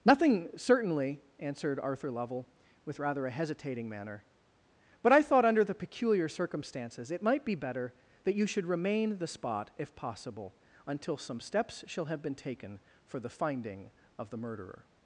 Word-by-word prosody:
"Nothing, 255 - +7
certainly," 160 - +3 0.2
answered 145 -1 -3
Arthur 135 +1 -3
Lovell, 125 +1 -5 0.4
with 150 -2 -7
rather 145 -2 -1
a - - -4
hesitating 140 -5 -4
manner; 105 -1 -10 0.8
"but 240 +3 +9
I 290 - +12
thought, 275 -5 +7
under 220 -1 +7
the 195 -2 -3
peculiar 190 -1 +1
circumstances, 140 -6 -6
it 175 - -3
might 265 +7 +3
be 220 - 0
better 130 -6 -5 0.3
that 190 0 +2
you 210 0 +3
should 205 -2 -1
remain 200 +4 +1
the 165 - -3
spot, - - -4
if - - -8
possible, - - -9 0.3
until 145 +2 -4
some 120 - -8
steps 215 - -2
shall 175 - -4
have 155 -1 -5
been 150 -3 -4
taken 120 -8 -10 0.3
for - - -8
the 120 - -8
finding 120 - -5 0.3
of 115 -4 -10
the 120 - -8
murderer." 110 -5 -10
150 Hz, 165 wpm, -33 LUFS, 125-200 Hz, 0.8 s, I